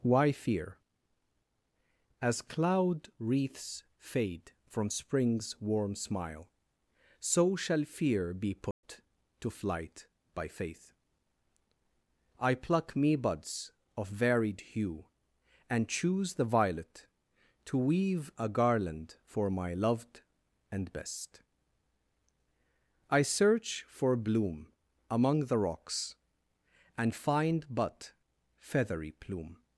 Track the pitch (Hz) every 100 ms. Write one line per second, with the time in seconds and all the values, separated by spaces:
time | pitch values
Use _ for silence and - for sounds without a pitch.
0 | 123 127 147 135 - 98 95 - _ _
1 | _ _ _ _ _ _ _ _ _ _
2 | _ _ 123 120 - - 170 190 185 160
3 | - _ 113 135 139 - - - _ _
4 | - 131 104 85 - _ _ - 104 -
5 | - 135 123 113 107 - 104 107 101 101
6 | - 98 85 78 87 _ _ _ _ _
7 | _ _ - 175 180 190 - 160 147 -
8 | 151 104 87 92 101 95 - - - -
9 | _ _ _ _ 113 - 101 85 80 -
10 | - _ _ - 80 - 87 80 - _
11 | _ _ _ _ _ _ _ _ _ _
12 | _ _ _ _ 127 131 - 165 - 139
13 | 143 151 113 80 - - - _ _ -
14 | 98 104 120 120 110 98 - 113 101 78
15 | - _ _ _ _ _ _ 117 110 -
16 | 175 190 190 - 117 113 101 80 - -
17 | - _ _ _ _ _ - 131 127 175
18 | 190 180 143 - 110 107 120 117 90 80
19 | 80 - _ 107 101 95 90 87 110 117
20 | - - _ _ _ _ _ 98 90 -
21 | - - - - _ _ _ _ _ _
22 | _ _ _ _ _ _ _ _ _ _
23 | _ 143 143 - 202 226 - - - -
24 | 131 127 107 110 101 78 80 _ _ _
25 | _ 117 127 151 131 120 95 80 - -
26 | - - _ _ _ _ _ _ _ -
27 | 117 - - 143 160 165 151 120 101 -
28 | - _ _ _ _ _ - 139 113 82
29 | 78 - - 92 78 82 _